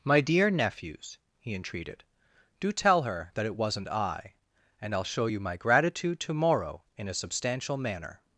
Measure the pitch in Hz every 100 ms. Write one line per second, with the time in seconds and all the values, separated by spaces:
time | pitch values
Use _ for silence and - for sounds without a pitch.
0 | 135 147 139 170 208 180 110 - 85 -
1 | - - _ _ 117 95 - 87 80 -
2 | _ _ _ _ _ _ 196 208 202 175
3 | 123 87 85 - 110 107 107 107 90 107
4 | 98 82 - _ _ _ _ _ 107 98
5 | 95 - 113 107 95 87 113 123 165 -
6 | 170 170 - 151 165 135 85 78 _ -
7 | 98 92 92 - 123 123 - 139 127 92
8 | 78 - _